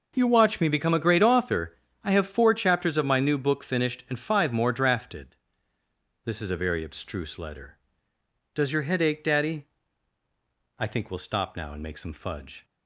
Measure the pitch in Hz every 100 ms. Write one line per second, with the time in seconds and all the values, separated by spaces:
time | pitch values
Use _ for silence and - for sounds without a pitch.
0 | _ - 247 233 214 - 160 147 165 165
1 | 165 175 220 247 240 90 82 _ _ _
2 | 208 196 196 - 226 220 190 175 170 151
3 | 139 131 139 147 135 139 - 123 123 -
4 | - 123 - 214 156 117 120 123 135 120
5 | - 78 69 _ _ _ _ _ _ _
6 | _ _ - 107 98 87 92 85 80 -
7 | - 98 80 - 80 73 69 _ _ _
8 | _ _ _ _ _ - 139 156 143 180
9 | 160 151 156 147 151 160 - _ _ _
10 | _ _ _ _ _ _ _ _ 110 120
11 | 101 92 - 104 92 90 76 76 78 78
12 | 82 76 95 76 69 - _ _